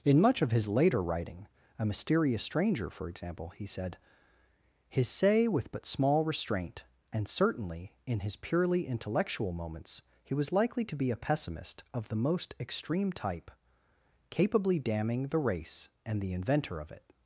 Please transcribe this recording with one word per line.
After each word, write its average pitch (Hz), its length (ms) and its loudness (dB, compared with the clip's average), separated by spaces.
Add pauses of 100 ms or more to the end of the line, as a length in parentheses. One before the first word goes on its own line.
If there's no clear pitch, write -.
In 143 160 8
much 226 220 6
of 117 100 2
his 113 160 2
later 123 320 4
writing 85 480 -4 (300)
A 113 80 -2
Mysterious 131 560 2
Stranger 160 480 0
for - 180 -8
example 85 420 -8
he 101 180 -10
said 92 300 -4 (920)
his 127 180 2
say 214 400 4
with 180 240 0
but - 140 -8
small 143 400 2
restraint, 113 580 -2 (300)
and 107 140 0
certainly 95 680 0 (120)
in 107 140 -2
his 101 140 -4
purely 180 520 0
intellectual 113 640 -2
moments 85 500 -6 (220)
he - 100 -6
was 143 180 -2
likely 226 340 0
to 165 100 -8
be 131 160 0
a 110 40 -2
pessimist - 680 -4 (100)
of 117 160 -6
the 113 60 -4
most 143 440 -2
extreme 185 520 -2
type, 90 400 -6 (800)
capably 190 480 2
damning 117 480 0
the 151 100 -2
race 101 520 -2 (140)
and 107 160 -2
the 95 140 -2
inventor 95 460 0
of 76 120 -10
it. - 220 -20 (120)